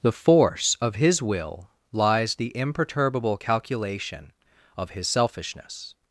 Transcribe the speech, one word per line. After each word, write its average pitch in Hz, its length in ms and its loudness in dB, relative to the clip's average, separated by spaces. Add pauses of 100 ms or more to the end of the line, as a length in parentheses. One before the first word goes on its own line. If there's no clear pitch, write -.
The 117 80 4
force - 680 4
of 117 140 -2
his 156 260 2
will 90 480 -4 (220)
lies 107 440 2
the 117 220 -6
imperturbable 131 800 -2
calculation 101 960 -4 (460)
of 92 140 -6
his 92 180 -6
selfishness. - 880 -4 (160)